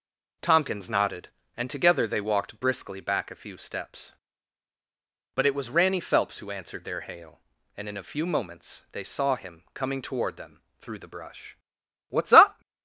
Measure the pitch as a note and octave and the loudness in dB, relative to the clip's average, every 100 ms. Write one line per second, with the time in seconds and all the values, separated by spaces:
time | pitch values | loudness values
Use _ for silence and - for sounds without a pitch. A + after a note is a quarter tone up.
0 | _ _ _ _ - D#3+ C#3+ G#2 F#2+ G#2+ | _ _ _ _ 2 4 2 -6 -2 2
1 | G2+ F2+ - _ _ - B2 C#3 E3+ D3 | 2 0 -12 _ _ -8 -6 2 4 4
2 | A2+ A2 G2+ G#2 G2+ - B2+ B2+ - G2 | 0 0 2 0 0 -2 -2 -2 -6 -8
3 | F#2 G2 - - G#2+ F#2 - G2 - - | -2 -2 -2 -12 -12 -12 -8 -8 -8 -14
4 | - _ _ _ _ _ _ _ _ _ | -16 _ _ _ _ _ _ _ _ _
5 | _ _ _ - C#3 C#3 A#2+ D3 F#3 F#3 | _ _ _ 0 0 0 0 2 2 0
6 | - C3+ G2 - G2+ G2 F2+ F#2+ F2+ F2+ | 2 2 2 -6 -8 -8 -8 -10 -8 -8
7 | F#2+ F2 E2 D#2+ _ _ _ - G#2 G2+ | -8 -12 -14 -20 _ _ _ -10 -8 -8
8 | - C#3+ F3 D3+ F#2 E2+ - - _ G2+ | -6 -4 -2 -2 -4 -12 -14 -16 _ -8
9 | F#2+ - C#3 B2 F2+ E2 _ - C3+ C3+ | -8 -2 0 0 -6 -16 _ -6 -4 -4
10 | - B2+ G2+ E2+ D#2+ D#2 _ _ - G#2+ | -4 -2 -2 -4 -16 -16 _ _ -10 -10
11 | F2+ F2 D#2+ - - - _ _ _ _ | -10 -12 -12 -14 -18 -20 _ _ _ _
12 | _ C3+ - F#3+ C4 - _ _ | _ -2 8 10 10 4 _ _